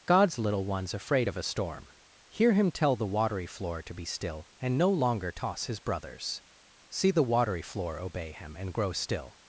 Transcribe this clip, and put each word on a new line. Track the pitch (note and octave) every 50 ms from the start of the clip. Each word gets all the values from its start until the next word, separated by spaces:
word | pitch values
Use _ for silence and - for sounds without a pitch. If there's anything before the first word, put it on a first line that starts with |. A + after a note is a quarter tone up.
| _
God's | - F3 F#3 G3+ F3+ - -
little | G#2+ G#2 G#2 G2 F#2+
ones | G2+ G2 F#2+ F#2+ F2+ -
afraid | G2+ - - C#3+ C3 A#2+
of | G2+ F2
a | F#2
storm! | E2+ - - - G2 E2+ D2+ D2+ - - - - - - - - - -
Hear | - - A3 A#3+ G3+
him | G3 G#3 F3
tell | - - D#3+ C#3+ C3
the | G#2+ A2+
watery | G2 G2 G#2+ A2+ A2 G#2+ F#2+ F2+
floor | E2 - - G2 F2 E2+ E2
to | - - F2
be | F#2 E2+
still, | - - - - E2+ D#2 D#2 D#2 - - -
and | B2+ B2+ B2+
no | C#3 E3+ F#3+
longer | G3 E3 B2+ B2 A#2+ G#2 F#2 F2+
toss | - - - A2 F2+ - -
his | - A2+ -
brothers! | - B2 F#2+ D#2+ - C#2 B1+ - - - - - - - - - - - - - - -
see | - - - F#3+
the | E3+ E3
watery | C#3 A#2 A#2 A#2+ A#2+ - F#2 E2+
floor | D#2 - - G2+ F2+ E2 D#2 D#2
obey | F#2 F#2 - F2+ E2 D#2+
him | D2+ - - D2+ D#2
and | E2 F#2+ F#2 F2+
grow | - G#2 F#2+
still! | F2+ - - - G#2+ D#2+ C2+ B1 - - -